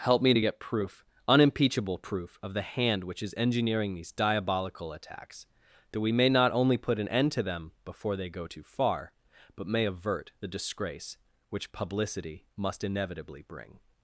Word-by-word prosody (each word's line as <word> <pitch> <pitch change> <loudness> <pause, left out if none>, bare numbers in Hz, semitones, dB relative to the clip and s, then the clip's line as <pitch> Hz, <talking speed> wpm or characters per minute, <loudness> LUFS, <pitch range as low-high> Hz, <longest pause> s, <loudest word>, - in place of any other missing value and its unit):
Help 125 0 +4
me 130 -1 +8
to 115 -2 +7
get 110 -1 +1
proof 105 -5 -5 0.2
unimpeachable 130 - +6
proof 90 -4 -7
of 95 - -8
the 105 - -2
hand 110 -1 0
which 90 +3 -9
is 105 - -6
engineering 115 -4 +1
these 85 -1 -11
diabolical 95 -6 -1
attacks, 75 - -14 0.5
that 110 - -3
we 110 +1 +2
may 125 +2 +6
not 125 -1 +6
only 125 +1 +4
put 120 -2 -2
an 105 - -2
end 135 +6 +3
to 125 - 0
them 85 -4 -6
before 105 -2 -4
they 95 -2 -5
go 85 -1 -9
too 80 -2 -14
far, - - -1 0.4
but - - -10
may 115 0 +2
avert 90 -4 -4
the - - -7
disgrace - - -5 0.3
which - - -7
publicity 100 -6 -5
must 100 0 -4
inevitably 95 -5 -5
bring." - - -16
105 Hz, 175 wpm, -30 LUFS, 95-120 Hz, 0.5 s, me